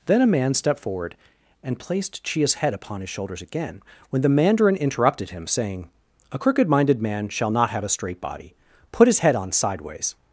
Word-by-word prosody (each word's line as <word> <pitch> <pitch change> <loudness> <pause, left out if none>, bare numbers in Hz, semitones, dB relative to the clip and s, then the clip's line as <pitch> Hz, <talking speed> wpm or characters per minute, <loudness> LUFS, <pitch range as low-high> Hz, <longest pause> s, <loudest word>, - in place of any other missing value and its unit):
Then 200 +8 +4
a 260 - +6
man 135 - +2
stepped 145 +2 +1
forward 90 -3 -7 0.5
and 125 -2 -6
placed 190 +9 -5
Chia's 145 -3 +1
head 150 -2 -1
upon 100 0 -10
his 95 - -10
shoulders 95 -3 -8
again, - - -8 0.3
when 130 - -1
the 145 - +3
mandarin 195 +8 +4
interrupted 135 - 0
him, 85 -2 -13
saying, 95 -8 -2 0.4
"A - - -7
crooked 270 -1 +2
minded 140 -4 +3
man 105 -2 -4
shall 110 +2 -2
not 120 0 +2
have 105 -1 -5
a 105 - -5
straight 90 -2 -2
body: - - -11 0.4
put 235 - +7
his 240 - +5
head 155 -5 +4
on 95 -5 -5
sideways." - - 0
130 Hz, 200 wpm, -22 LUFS, 100-155 Hz, 0.5 s, put